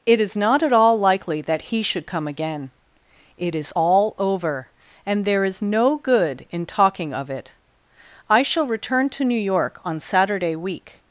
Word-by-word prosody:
"It 230 0 +6
is 210 -2 -1
not 225 +9 +3
at 300 -5 +2
all 225 0 +7
likely 190 -6 +1
that 160 0 -3
he 225 -1 -3
should 180 -6 -2
come 165 -4 -5
again. 150 -2 -6 0.7
It 175 -1 -4
is 150 -2 -6
all 185 +5 +3
over, 175 -9 -2 0.4
and 205 0 -1
there 200 -1 +2
is 190 0 -3
no 225 +8 +2
good 225 - 0
in 170 0 -5
talking 190 -5 +1
of 135 +1 -6
it. 135 -1 -10 0.7
I 215 +4 +6
shall 310 +2 +1
return 255 +4 0
to 275 - -3
New 240 -2 +1
York 195 -3 -1
on 165 -3 -4
Saturday 185 -1 0
week." 175 +2 -9
195 Hz, 180 wpm, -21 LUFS, 165-220 Hz, 0.7 s, all